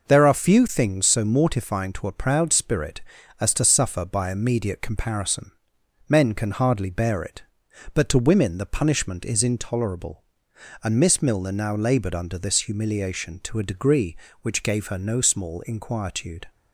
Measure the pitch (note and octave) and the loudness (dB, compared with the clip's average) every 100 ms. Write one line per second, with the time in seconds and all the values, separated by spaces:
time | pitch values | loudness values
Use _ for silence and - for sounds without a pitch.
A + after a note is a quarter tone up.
0 | - C#3+ D3 C#3 - G#3+ B3 - A2+ F#2+ | 6 8 8 6 6 6 6 2 0 0
1 | - A#2+ G#2+ B2+ D#3+ B2 - G2 F#2+ - | 2 2 2 4 2 0 -2 -4 -4 -6
2 | G2+ - C3 D3 E3+ - - G2+ D2+ - | -8 -4 0 2 2 0 0 -4 -4 -10
3 | - - - - A2 - - - B2 - | -16 -20 -20 -4 -2 2 2 2 2 -2
4 | F2+ G2 F#2 F#2+ A#2 A#2+ G2+ - - G#2 | -4 -4 -2 -2 0 0 -2 -4 -4 -4
5 | A2+ G#2+ F#2+ - - _ _ _ _ _ | -4 -4 -4 -6 -8 _ _ _ _ _
6 | - D3+ B2+ G#2 G#2+ - B2+ A2 F#2+ F2 | 2 4 4 0 -4 0 2 2 -2 -2
7 | A2+ F#2+ - - - _ _ - - - | 0 -2 -6 -12 -20 _ _ -18 -4 -2
8 | C#3+ C3 B2 G3 A2+ F2 G2+ - D3+ C#3+ | 2 4 6 4 2 -2 -6 0 0 0
9 | - F2 - G#2+ A#2+ A#2+ - A#2+ A2 F2 | -4 -8 -4 0 0 -2 -4 -2 -2 -4
10 | E2+ E2 _ _ _ _ - - A2 A2+ | -10 -14 _ _ _ _ -20 -8 0 4
11 | F3+ - C#3+ G2+ F#2 G2+ G#2+ G#2+ A2+ C3+ | 4 4 0 0 -4 -4 -4 -2 2 2
12 | F#2+ F2 F2 F2+ F#2+ - - G#2 A2 G#2 | 0 -4 -6 -6 -2 -2 -2 -4 -2 -2
13 | F#2+ F#2 - E2+ - A2 G2 F#2+ C3+ D3+ | -4 -6 -10 -12 -6 -4 -4 0 2 2
14 | F2+ - - _ A#2 - - G#2+ - F#2 | 0 -8 -20 _ -6 -4 -2 -4 -4 -6
15 | G2+ B2+ A#2+ G2+ E2+ E2+ - A2 - A2+ | -4 0 0 -2 -6 -10 -8 -10 -6 -6
16 | F#2+ - - E2+ - _ _ | -6 -8 -10 -14 -16 _ _